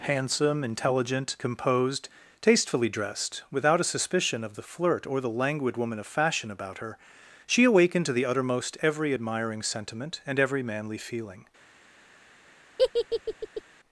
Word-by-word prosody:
Handsome, 145 +2 +1
intelligent, 130 +2 -1
composed, 130 +1 -1 0.3
tastefully 155 - +4
dressed, 105 -2 -4
without 150 +5 +4
a 175 - +2
suspicion 175 -10 0
of 105 -1 -10
the - - -12
flirt 175 -1 -1
or 135 -1 -2
the 125 - -3
languid 130 +1 -1
woman 115 -2 -3
of 105 - -11
fashion 155 -7 0
about 95 -2 -10
her, 110 -2 -10 0.5
she 245 +1 +6
awakened 180 -6 +6
to 140 - 0
the 125 +2 +2
uttermost 125 -1 -1
every 155 -2 +1
admiring 115 -3 -3
sentiment 115 - -5
and 140 0 -1
every 135 0 +3
manly 110 -2 -7
feeling. 110 -6 -10
130 Hz, 135 wpm, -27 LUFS, 115-150 Hz, 0.5 s, she